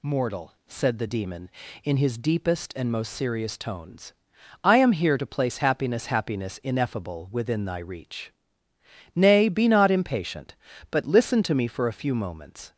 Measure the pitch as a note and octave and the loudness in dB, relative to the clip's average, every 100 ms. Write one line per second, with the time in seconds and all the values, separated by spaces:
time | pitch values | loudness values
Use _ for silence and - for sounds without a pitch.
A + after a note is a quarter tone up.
0 | C#3+ C#3+ A#2+ F#2+ D#2+ _ _ - C3+ A2+ | -2 -2 -2 -4 -10 _ _ -2 0 0
1 | A2+ A#2 F#2+ F2 F2+ - - - D3 C#3 | -4 -2 -4 -6 -12 -16 -20 -10 -2 2
2 | C#3 A#2 D3+ E3 E3+ E3+ - - B2+ A2+ | 2 0 -2 0 0 -2 -4 -4 -2 -2
3 | A2 - C3 A2+ A2 - - F#2 E2 - | -4 -4 -4 -2 -6 -6 -8 -8 -12 -18
4 | - _ _ _ - - F3+ A#3+ C4 E3 | -20 _ _ _ -20 0 4 6 6 4
5 | E3+ C3+ C#3 - B2 - C#3 C3 C3 A#2 | 2 2 -2 -2 -2 2 0 0 -2 -4
6 | - A2+ - G2+ F#2+ - C3+ B2+ B2 G#2+ | -2 -2 -2 -6 -6 -8 -4 0 -2 -4
7 | F2+ E2+ F2+ A#2 A#2 A2 G2 F2+ F2 F2 | -8 -12 -6 -6 -2 -4 -4 -6 -8 -12
8 | D2+ - - _ _ _ _ _ _ - | -12 -14 -14 _ _ _ _ _ _ -20
9 | - - G3 G3+ A3 F#3 A#3 A3 G3 F#3+ | -8 4 6 6 4 2 4 6 6 2
10 | F3+ A#2 E2+ D#2 C#2 - - - - D#3 | 0 -4 -4 -10 -14 -20 -20 -20 -4 -4
11 | B2 G3 - A#3+ G3+ C#3+ A#2+ - A#2 - | 4 4 4 0 2 0 0 -2 -4 -2
12 | C#3+ B2 F#2+ D#2+ C#2+ - - | -4 -2 -4 -8 -16 -18 -20